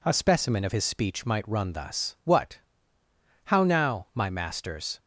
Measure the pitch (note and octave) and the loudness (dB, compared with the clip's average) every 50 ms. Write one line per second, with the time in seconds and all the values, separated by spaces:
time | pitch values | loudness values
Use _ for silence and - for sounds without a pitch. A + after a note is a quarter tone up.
0 | _ E3 - - - - F3+ D#3 - B2+ A2+ G2 G2 F#2+ A#2 G#2+ - - - - | _ 0 -2 2 4 4 2 4 2 0 0 0 0 0 0 -2 -2 -2 -2 -2
1 | A2 F#2+ - - - A#2+ A2+ G#2+ - G#2+ G#2+ G#2+ G2 F#2 E2 D2+ C#2 - - - | -2 -2 -2 -4 -4 -2 -2 -2 -2 -2 -2 -2 -2 -2 -4 -6 -8 -8 -6 -6
2 | - - - _ _ E3 F3 D3+ - _ - - _ _ _ _ _ _ _ _ | -6 -6 -8 _ _ 2 2 2 2 _ -16 -20 _ _ _ _ _ _ _ _
3 | _ _ _ _ _ _ _ _ _ - G#3 F#3+ F#3+ F3+ E3+ D#3+ D3+ C#3 A#2+ F#2+ | _ _ _ _ _ _ _ _ _ 2 4 4 6 6 4 4 2 2 0 -4
4 | F2+ _ _ A#2 G#2 F#2+ F#2 F2+ F2 E2 - - - F#2 D#2+ D2+ - - - - | -8 _ _ -2 -2 -2 -2 -4 -4 -4 -6 -8 -8 -8 -10 -8 -8 -10 -10 -10
5 | _ | _